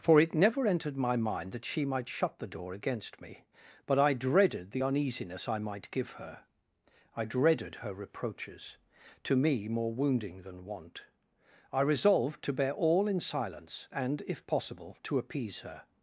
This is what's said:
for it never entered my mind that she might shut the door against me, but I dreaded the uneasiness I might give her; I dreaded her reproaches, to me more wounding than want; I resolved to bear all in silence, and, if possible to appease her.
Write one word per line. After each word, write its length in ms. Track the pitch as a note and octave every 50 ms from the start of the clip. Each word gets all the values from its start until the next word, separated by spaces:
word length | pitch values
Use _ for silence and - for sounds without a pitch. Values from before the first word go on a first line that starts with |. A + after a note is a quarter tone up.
for 180 | - - D#3+ D3+
it 140 | E3 E3 -
never 320 | D3+ F3 A3+ A#3 C#4 C4
entered 320 | G#3+ F3+ D#3+ - D3+ C#3
my 180 | C3+ B2+ B2 B2
mind 360 | A#2+ A2+ A2 G2 E2+ E2 F#2+
that 140 | A2 A#2 -
she 200 | - - D#3+ C#3+
might 240 | C#3 C3+ B2+ B2 -
shut 300 | - - F#3 E3 - -
the 140 | - G2 F2+
door 200 | F#2+ F2 F2+ F#2
against 480 | G2+ - C3+ B2+ A2 - - - -
me, 240 | - G2+ G#2 - _ _ _ - - - - - _
but 140 | - C#3 C3+
I 140 | C#3 D3 C#3
dreaded 580 | B2 B2 C3 C#3 F#3 G3+ F3 - F#2+ F2+ G2
the 120 | - -
uneasiness 680 | C3 C3+ C3+ C#3+ D3 C3+ A#2+ - A2 F2 F2+ F#2 - C3+
I 100 | A2+ G#2+
might 320 | G#2+ G#2+ G2+ G#2 - -
give 200 | - C3 B2 -
her; 320 | - - - F2 - - - _ _ _ _ _ _ _ _ _ _ _ _ _ _
I 80 | A#2 A2+
dreaded 580 | A2 A#2 B2+ C#3 D#3+ D#3+ B2 G#2 F2 D#2+ -
her 100 | - A2
reproaches, 840 | F#2+ F#2+ G#2 - - - - A2+ G#2 - - - F2+ - - - - _ _ _ _ - - - - _ _
to 100 | - C#3
me 320 | B2+ C#3 D#3+ C#3+ G#2+ G2+
more 260 | G#2+ A#2 A#2 A#2 A2+
wounding 500 | A2+ A#2+ C#3+ C#3+ C3 A#2 G#2 F#2 E2+ F#2+
than 220 | F2+ F#2+ F2+ F2+ F2+
want; 420 | G2 G#2 F#2 D#2+ D#2+ _ - - _ _ _ _ _ _ _ _ _ - - _ _
I 80 | - C3+
resolved 600 | C#3 D3 D3+ C3 - G3+ G3 D3 A#2 D3 D3+ - -
to 80 | -
bear 180 | C#3+ C3 C3+ C3
all 380 | D3 - F3+ D#3+ E3 F#3 G#3 G#3+
in 100 | G3 F3+
silence, 720 | - - - C#3+ A#2 G2 E2 D2+ E2 - - - - _
and, 300 | - C#3 C3 B2+ D3 D3 -
if 220 | - E3 - _
possible 500 | - D#3 B2+ - - - - E2+ F2+ - _
to 160 | - - D3+ C3
appease 440 | A#2+ _ - C#3+ A#2+ G#2 F#2+ -
her. 200 | - D#2+ D#2+ D#2+ - _ _ _